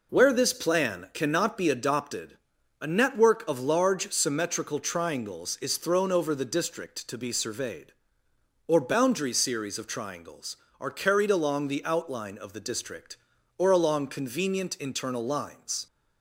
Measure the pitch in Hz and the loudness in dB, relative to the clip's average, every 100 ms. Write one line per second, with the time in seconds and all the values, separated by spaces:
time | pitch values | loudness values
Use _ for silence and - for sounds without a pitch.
0 | _ 151 269 247 247 - 160 165 127 90 | _ 6 6 6 0 0 0 2 2 -2
1 | 90 - 147 160 214 214 170 123 139 147 | -12 -4 0 2 0 2 0 2 2 0
2 | - 95 80 - _ _ _ _ 147 180 | -2 -12 -12 -20 _ _ _ _ -2 2
3 | 254 226 226 220 - 131 131 165 190 185 | 2 6 6 6 -2 -2 0 4 4 2
4 | 202 - 156 143 170 190 185 147 - 175 | -2 -2 0 0 -2 -4 -4 -4 -4 -2
5 | 170 139 104 85 87 - 135 - 160 180 | -2 -2 -4 -8 -8 -6 -4 -4 2 2
6 | 190 180 156 139 127 160 165 - 87 - | 4 2 2 -2 0 -2 -2 -8 -12 -12
7 | - 120 123 113 117 107 127 82 - _ | -10 -8 -4 -4 -4 -4 -6 -8 -16 _
8 | _ _ _ _ _ _ - 165 127 220 | _ _ _ _ _ _ 2 2 4 4
9 | 262 190 139 113 - 117 104 98 107 - | 4 2 0 0 0 -2 -4 -8 -8 -8
10 | 101 90 82 76 - - _ _ 135 - | -8 -12 -16 -14 -14 -14 _ _ -10 0
11 | 196 202 208 190 147 143 143 139 - 165 | 2 4 4 2 2 0 -2 -4 0 -2
12 | 165 127 104 101 98 110 98 117 - 82 | -2 -8 -8 -10 -12 -10 -6 -6 -8 -14
13 | _ - _ _ _ - 185 180 160 151 | _ -20 _ _ _ 0 4 6 4 2
14 | 139 - 131 127 190 190 185 - 139 127 | -2 -6 -6 -2 -2 -2 -4 -6 -6 -6
15 | 131 123 117 143 101 - - - - _ | -4 -4 -2 -4 -4 -12 -10 -10 -10 _
16 | _ _ | _ _